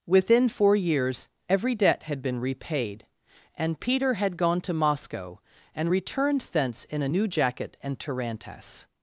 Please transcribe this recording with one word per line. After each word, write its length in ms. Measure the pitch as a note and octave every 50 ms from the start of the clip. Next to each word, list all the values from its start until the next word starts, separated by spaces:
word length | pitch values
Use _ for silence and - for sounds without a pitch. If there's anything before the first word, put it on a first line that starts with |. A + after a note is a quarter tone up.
| _
Within 420 | - F3+ F#3+ F#3 - A3+ A#3+ B3+
four 300 | A#3 - - G#3 G3+ G3+
years 520 | G#3 F#3 E3+ D#3 C#3 B2+ B2+ C3 - - _ _ _ _ -
every 260 | F#3 F#3+ G3+ B3+ B3+
debt 300 | G3+ G#3 F3 D3 - -
had 180 | - D3+ C#3
been 160 | B2+ C3+ B2 A#2+
repaid, 680 | A#2+ C3 C3 _ - - D#3+ C#3+ A#2+ G#2 G2+ A2+ - _ _ _ _ _ _ - _ _ _
and 260 | - D#3+ D#3+ D#3+ _
Peter 340 | - B3 B3+ C4 C4+ C4 A#3+
had 220 | F3+ G#3 G3 F3+
gone 240 | E3 F3+ E3+ E3+ F3+
to 120 | - -
Moscow 680 | E3+ D#3+ D#3 D3+ D3 C#3 - - - G2+ F2+ F2+ F2+ - _ _ _ _ _ _ _
and 160 | - D#3+ E3+
returned 540 | F3+ F#3+ F#3 - - C4+ C#4 C#4+ C#4+ C4+ - -
thence 320 | - D#3+ C3+ B2+ A#2 - -
in 180 | _ - D3
a 60 | C#3+
new 220 | C3+ D#3 F#3+ A3
jacket 500 | G3+ - D#3+ C3+ B2 B2 - A#2 F2+ - _
and 180 | - C3+ C#3 -
tarantass. 880 | - - B2+ B2+ B2 A#2 A2+ G#2+ - G#2 - - - - - - - _ _ _